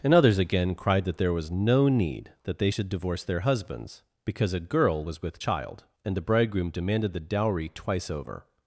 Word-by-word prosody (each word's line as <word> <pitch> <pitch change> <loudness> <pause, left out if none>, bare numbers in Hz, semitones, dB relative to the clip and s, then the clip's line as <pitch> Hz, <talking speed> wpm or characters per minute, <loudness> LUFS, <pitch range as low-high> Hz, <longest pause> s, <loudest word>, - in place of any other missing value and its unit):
And 140 +4 +5
others 130 - +8
again 90 0 +1
cried 95 +1 +1
that 90 -3 -3
there 90 -2 +1
was 85 -1 -4
no 120 +9 +4
need 105 - 0
that - - -5
they 100 -1 +2
should 100 -1 -2
divorce 90 -2 -4
their 90 -2 -3
husbands 125 -4 -3 0.2
because 100 -4 -1
a 90 - -2
girl 85 - +2
was 80 0 -9
with - - -8
child, - - -4 0.2
and 95 -2 -2
the - - -2
bridegroom 105 -2 +1
demanded 105 +4 -1
the 90 - -5
dowry 90 -1 -1
twice 90 +2 -4
over. 70 -7 -8
95 Hz, 200 wpm, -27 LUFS, 85-105 Hz, 0.2 s, others